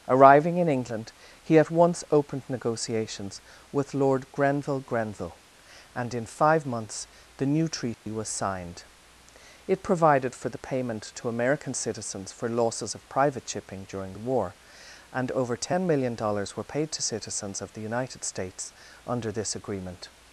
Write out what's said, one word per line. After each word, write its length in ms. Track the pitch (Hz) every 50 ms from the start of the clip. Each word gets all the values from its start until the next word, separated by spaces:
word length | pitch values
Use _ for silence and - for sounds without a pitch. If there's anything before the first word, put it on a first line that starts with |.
| -
Arriving 500 | - 127 131 139 135 139 147 151 175 170
in 100 | 180 175
England, 460 | 165 139 127 123 123 117 110 113 - - - - - - - -
he 160 | - 160 160
at 120 | 147 -
once 320 | 165 165 170 170 175 - - -
opened 340 | 156 147 143 - - 135 - -
negotiations 880 | 135 113 - 120 113 110 - - 117 110 110 107 - - 101 98 - - - - - - - -
with 220 | - 143 135 - -
Lord 380 | 135 139 135 135 131 131 -
Grenville 500 | - - 139 139 139 143 139 - 139 131
Grenville, 580 | - - 127 117 110 107 101 - 95 82 - - - - - - - - - - - - -
and 200 | 127 123 117 120
in 120 | 120 113
five 400 | - - - 156 151 160 165 143
months 420 | 139 120 117 110 104 - - - - - - - - -
the 80 | - 139
new 220 | 139 147 156 165
treaty 440 | 160 - - - 123 110 - - 104
was 160 | 110 110 107
signed. 580 | - - - 113 101 95 92 87 85 87 - - - - - - - - - - - - - - - - - -
It 160 | - 190 180 -
provided 500 | - 196 165 165 156 143 135 127 123 -
for 160 | - - 127
the 80 | 110
payment 460 | - - - 139 127 127 120 113 107 - - -
to 140 | - - 123
American 460 | 113 117 120 127 147 151 - 143 120
citizens 560 | - - 120 101 113 104 - - 101 95 -
for 180 | - - 127 117
losses 460 | 117 120 117 113 - - 120 104 -
of 120 | - - -
private 380 | - 135 139 147 131 113 -
shipping 380 | - - 104 - - 101 95 95
during 300 | - - 98 95 95 95
the 120 | 98 110
war; 300 | 123 135 120 98 87 - - - - - - - - - - - -
and 220 | - 131 131 127 -
over 240 | 131 127 117 120
ten 280 | - - - 180 180 185
million 300 | 175 156 139 131 123 117
dollars 400 | 107 117 104 104 104 101 95 -
were 80 | 113 104
paid 300 | - - 143 156 156 -
to 80 | -
citizens 600 | - - 117 104 - 107 - - 107 101 98 -
of 120 | 101 92 -
the 80 | 110
United 420 | 107 107 117 120 131 123 - 95 -
States 480 | - - - 95 92 - - - - - - - - - - -
under 280 | - 123 123 107 110 101
this 200 | 110 101 - -
agreement. 580 | 107 - - 104 95 92 92 90 - - - - - - -